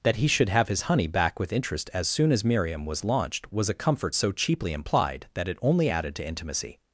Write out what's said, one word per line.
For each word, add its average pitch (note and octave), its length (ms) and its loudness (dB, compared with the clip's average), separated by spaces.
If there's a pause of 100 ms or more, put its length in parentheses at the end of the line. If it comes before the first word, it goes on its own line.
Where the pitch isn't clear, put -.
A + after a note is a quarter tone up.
That A2+ 140 4
he B2+ 100 2
should - 220 4
have A2 180 4
his G2+ 160 -2
honey C3 240 2
back E2 320 0
with F#2 140 -2
interest G#2+ 400 -4
as F2+ 140 -2
soon D#3 240 2
as G#2+ 120 2
Miriam E2 420 0
was D#2 200 -6
launched A2 480 -2
was G#2 160 0
a G#2 40 -2
comfort - 420 0
so G2+ 180 0
cheaply F#2+ 420 -2
implied D2+ 600 -2
that F2+ 140 -4
it F2+ 140 -4
only D#3+ 280 4
added D#2 260 -2
to D2+ 120 -6
intimacy. D#2+ 520 -6 (140)